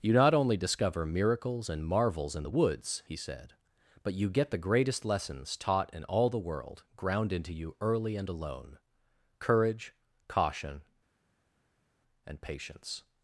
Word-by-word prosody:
'You 110 +2 +4
not 135 +5 +9
only 130 -8 +5
discover 85 -2 0
miracles 115 +7 0
and 80 -1 -4
marvels 80 -5 +1
in 75 - -5
the 75 - -7
woods,' - - +1
he - - -10
said, - - -9 0.5
'but 100 - -3
you 100 +2 0
get 145 +10 +2
the 85 - -4
greatest 125 +4 +3
lessons 90 -11 -3
taught 95 -2 0
in 80 - -10
all 120 +8 +3
the 115 -7 -3
world 80 - -8
ground 100 +2 0
into 85 -1 -4
you 80 -1 -9
early 110 0 0
and 100 -1 -5
alone 80 -5 -8 0.6
courage, 110 -1 +2 0.3
caution, 70 +1 -1 1.4
and 75 0 -12
patience.' - - -9
100 Hz, 150 wpm, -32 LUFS, 80-115 Hz, 1.4 s, not